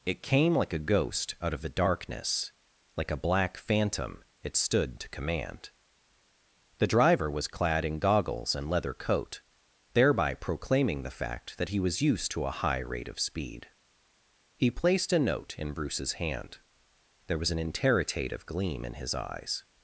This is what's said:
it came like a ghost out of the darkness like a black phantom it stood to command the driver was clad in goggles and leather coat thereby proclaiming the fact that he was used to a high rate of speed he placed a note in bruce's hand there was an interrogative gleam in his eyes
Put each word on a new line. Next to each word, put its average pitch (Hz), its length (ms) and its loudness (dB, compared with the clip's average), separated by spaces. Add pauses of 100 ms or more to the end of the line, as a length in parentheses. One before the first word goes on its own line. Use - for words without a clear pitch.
it 92 180 -2
came 156 320 4
like 110 180 2
a 80 60 0
ghost 76 600 0
out 85 120 0
of 78 80 -6
the 78 80 -6
darkness - 800 -2 (460)
like 78 140 -4
a 73 120 -4
black 92 320 2
phantom 98 680 0 (180)
it - 160 -4
stood 71 420 0
to - 100 -12
command 78 600 -4 (1080)
the - 80 2
driver 117 420 4
was 73 180 -2
clad 80 380 0
in 78 140 -2
goggles 78 560 2
and 69 120 -4
leather 78 280 0
coat - 460 -2 (520)
thereby 113 400 4
proclaiming 87 680 0
the 65 140 -8
fact 60 420 -8
that 90 100 -4
he 101 100 0
was 90 220 0
used 139 300 2
to 73 160 -2
a 67 120 -4
high 69 200 0
rate 62 300 -6
of - 120 -10
speed 58 480 -6 (880)
he 123 140 4
placed - 420 2
a 175 60 4
note 90 400 0
in 76 140 -4
bruce's 71 420 -4
hand 76 460 -6 (680)
there 82 120 -2
was 82 120 0
an 82 80 0
interrogative 80 880 0
gleam 76 400 -4
in 57 80 -6
his 64 200 -6
eyes 50 500 -6 (200)